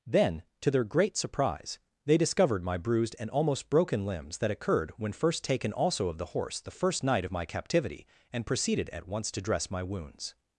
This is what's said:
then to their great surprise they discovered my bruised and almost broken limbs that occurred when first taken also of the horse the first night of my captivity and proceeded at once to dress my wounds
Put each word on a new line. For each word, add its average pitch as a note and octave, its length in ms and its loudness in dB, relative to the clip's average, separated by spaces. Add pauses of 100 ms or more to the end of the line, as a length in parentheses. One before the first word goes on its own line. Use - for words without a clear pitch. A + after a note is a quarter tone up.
then A2+ 360 2 (200)
to D3 100 2
their C3 120 4
great D#3+ 320 2
surprise - 640 -2 (280)
they D3+ 120 6
discovered D#3 460 4
my F2+ 140 0
bruised A2+ 420 2
and A2+ 100 -6
almost D3 400 0
broken C#3+ 340 4
limbs E2 360 -6
that A2 100 0
occurred G2+ 480 0
when G#2+ 160 -4
first - 300 0
taken B2 280 -2
also C3 380 0
of D#2+ 80 -4
the F2 160 -6
horse - 260 -4
the - 120 -12
first - 320 0
night A#2 220 2
of F2+ 80 -6
my F2 140 -2
captivity G2 640 -2 (240)
and A#2+ 140 -4
proceeded D#3 460 -2
at E2+ 180 -10
once G#2 220 -4
to G2+ 100 -6
dress F#2 280 -2
my F#2 140 -4
wounds F#2 520 -8 (240)